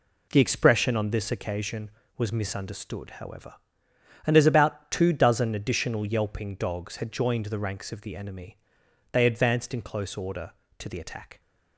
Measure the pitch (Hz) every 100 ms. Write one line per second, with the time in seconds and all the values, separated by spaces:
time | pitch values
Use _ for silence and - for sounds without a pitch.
0 | _ _ _ 143 127 - 147 117 - 117
1 | 104 113 - 117 - 104 104 110 107 _
2 | _ - 113 113 104 101 95 - - 101
3 | 65 - 50 - - - _ _ _ _
4 | _ - - 156 151 151 151 - _ -
5 | 175 151 120 113 113 107 104 113 127 110
6 | 104 110 104 - 101 95 98 87 85 -
7 | 113 - 123 120 104 104 101 98 - 104
8 | 107 87 101 95 90 - _ _ _ _
9 | _ 123 120 110 123 117 - 120 - 107
10 | 98 - 92 92 82 _ _ _ - 92
11 | 80 - - - _ _ _